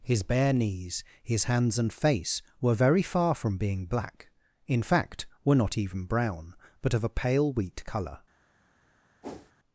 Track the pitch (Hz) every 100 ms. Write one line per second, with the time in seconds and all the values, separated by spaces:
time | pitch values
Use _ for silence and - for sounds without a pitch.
0 | - 117 92 123 139 131 110 92 90 -
1 | - - - 113 - 123 120 120 117 -
2 | 151 113 - - - _ 123 107 127 180
3 | - 180 170 147 120 95 104 95 90 120
4 | 101 _ - _ _ _ - 123 - 175
5 | - - - _ 139 139 101 110 98 95
6 | 90 113 117 82 82 - - _ 131 120
7 | 110 - 127 135 147 123 92 - - 110
8 | 80 69 _ _ _ _ _ _ _ _
9 | _ _ - - - _ _